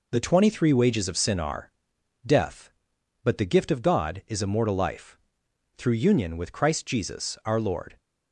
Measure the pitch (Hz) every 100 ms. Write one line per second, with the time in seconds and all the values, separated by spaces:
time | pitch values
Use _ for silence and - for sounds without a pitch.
0 | _ 120 - 175 208 - 160 127 123 110
1 | 95 85 - 92 76 58 - _ _ _
2 | _ _ 113 143 82 - - _ _ _
3 | _ _ 120 - 95 180 - 139 165 151
4 | 80 95 _ 98 98 104 110 95 87 -
5 | - _ _ _ _ _ _ - 123 113
6 | 160 185 87 82 87 - 147 160 - 120
7 | 82 50 - - 110 113 107 85 - -
8 | _ _ _